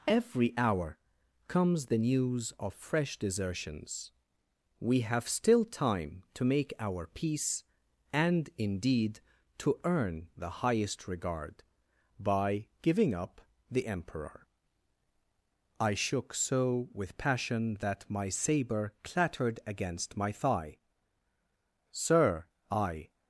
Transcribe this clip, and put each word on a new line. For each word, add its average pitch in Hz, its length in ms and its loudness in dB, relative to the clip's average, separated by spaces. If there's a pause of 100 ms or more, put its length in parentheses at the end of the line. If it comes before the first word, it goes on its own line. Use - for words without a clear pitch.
Every 202 480 2
hour 95 420 2 (500)
comes 175 400 4
the 113 100 4
news 123 600 2
of 101 160 -4
fresh - 440 -2
desertions. 92 960 -6 (680)
We 123 200 2
have 117 280 -2
still 226 360 4
time 92 580 -2 (120)
to - 100 -2
make 135 340 2
our 92 300 -4
peace, - 560 -4 (480)
and, 165 360 2 (100)
indeed, 110 600 0 (380)
to - 260 0
earn 98 440 -2 (100)
the 87 120 -6
highest 110 580 -2
regard, 85 560 -6 (560)
by 101 480 2 (140)
giving 165 320 4
up 90 280 -6 (280)
the 123 160 -2
Emperor.' 80 580 -8 (1400)
I 107 140 2
shook - 400 -2
so 127 580 0
with 98 260 -8
passion 117 580 -2
that 101 320 -4
my 101 220 -2
sabre 113 640 -2 (100)
clattered 135 640 -2
against 92 500 -6
my 101 160 -2
thigh. 87 460 -2 (1120)
'Sir,' 117 540 2 (240)
I 90 400 -2 (200)